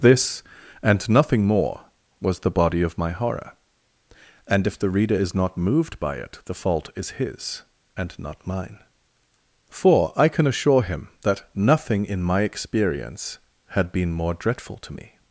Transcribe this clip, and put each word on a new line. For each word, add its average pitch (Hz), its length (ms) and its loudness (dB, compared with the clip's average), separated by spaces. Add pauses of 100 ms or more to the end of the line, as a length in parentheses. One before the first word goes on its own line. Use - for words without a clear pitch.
This - 400 4 (400)
and 104 260 2
nothing 113 380 4
more 98 400 0 (340)
was 92 200 -2
the 92 120 0
body 85 300 2
of 85 160 -2
my 85 140 -2
horror; 117 440 -6 (920)
and 98 180 2
if 101 120 -2
the 101 120 0
reader 104 260 2
is 92 220 0
not 92 220 0
moved 123 420 0
by 71 160 -4
it - 300 -14
the 92 80 -8
fault 85 420 -2
is - 160 -8
his - 520 -8 (340)
and 90 200 -8
not - 300 -12
mine; 92 320 -8 (920)
for 117 460 2
I 151 140 4
can 156 180 2
assure 131 360 2
him 80 260 -8 (120)
that - 320 -2
nothing 104 520 0
in 95 200 -4
my 92 200 0
experience 80 960 -4 (300)
had 90 220 0
been 90 220 0
more 82 220 -2
dreadful - 440 -6
to - 140 -16
me. - 240 -18 (140)